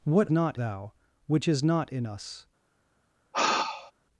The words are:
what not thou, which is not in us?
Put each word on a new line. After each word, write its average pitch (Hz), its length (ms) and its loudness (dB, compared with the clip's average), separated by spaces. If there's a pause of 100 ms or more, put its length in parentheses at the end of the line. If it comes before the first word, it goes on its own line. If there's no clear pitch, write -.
what 175 280 4
not 160 280 2
thou, 104 360 -6 (340)
which 151 220 2
is 143 160 2
not 160 280 2
in 123 140 -4
us? - 400 -12 (1700)